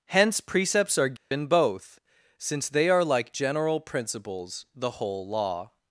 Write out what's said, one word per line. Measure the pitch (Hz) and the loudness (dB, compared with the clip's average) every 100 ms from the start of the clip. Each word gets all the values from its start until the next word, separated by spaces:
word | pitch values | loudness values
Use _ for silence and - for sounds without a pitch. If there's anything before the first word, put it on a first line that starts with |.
| _ | _
Hence | 190 214 208 | 4 4 2
precepts | - 190 190 214 196 - | -2 -2 2 0 2 0
are | 135 | 0
given | 123 _ 139 143 | -2 _ -6 2
both, | 170 135 95 - - _ _ _ _ | 4 4 0 -12 -20 _ _ _ _
since | - 147 - | -6 -4 -2
they | 147 170 | 0 4
are | 180 | 4
like | 165 127 117 | 4 0 0
general | - 135 151 156 156 | -4 -2 0 0 -2
principles | - 139 113 117 104 95 90 - - | -2 -6 -4 -8 -8 -8 -8 -12 -14
the | 127 123 | -6 -6
whole | - 107 98 95 | -2 -4 -4 -4
Law. | 107 98 87 101 _ _ | -2 -2 -4 -8 _ _